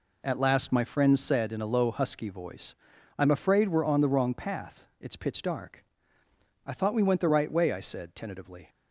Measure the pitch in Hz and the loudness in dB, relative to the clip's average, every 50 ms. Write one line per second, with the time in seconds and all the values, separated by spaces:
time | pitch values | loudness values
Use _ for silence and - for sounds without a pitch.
0 | _ _ _ _ - 135 127 120 135 135 135 131 - - 131 123 120 - - 143 | _ _ _ _ -4 -4 -2 0 2 2 2 2 2 2 0 0 0 0 0 2
1 | 143 139 139 135 - - 147 123 113 107 110 107 110 107 120 123 123 117 - - | 6 6 6 4 4 2 2 0 2 -2 -4 -6 -4 0 0 2 2 0 0 -2
2 | 139 - - - 113 101 92 98 87 85 - - - - - _ _ _ - - | -2 -4 -4 -8 -8 -10 -10 -10 -12 -12 -12 -12 -14 -14 -14 _ _ _ -20 -20
3 | _ _ _ - 143 143 147 - - 190 196 202 220 196 165 160 156 156 147 147 | _ _ _ 0 2 2 2 2 2 2 4 4 4 2 2 0 2 2 2 2
4 | 147 135 139 135 127 123 123 - - 202 190 131 92 87 - - - _ _ _ | 2 2 2 2 2 0 -2 -4 -6 -8 -8 -8 -10 -14 -16 -20 -20 _ _ _
5 | - 120 - - - 143 - - - 185 165 117 90 - - - _ _ _ _ | -12 -12 -12 -6 -6 -6 -6 -4 -6 -6 -6 -6 -10 -14 -20 -20 _ _ _ _
6 | _ _ _ _ _ _ _ _ _ _ _ _ _ - 123 - 185 202 247 233 | _ _ _ _ _ _ _ _ _ _ _ _ _ -12 -4 -2 -2 0 2 2
7 | 202 190 190 175 - 160 151 151 151 - 143 165 175 147 98 95 - - - 98 | 2 2 2 2 2 2 2 2 2 0 0 0 2 2 0 -2 -6 -8 -8 -10
8 | 85 85 _ - 120 107 95 92 90 - 90 90 85 - _ _ _ _ | -10 -12 _ -12 -10 -10 -10 -10 -12 -14 -16 -18 -18 -20 _ _ _ _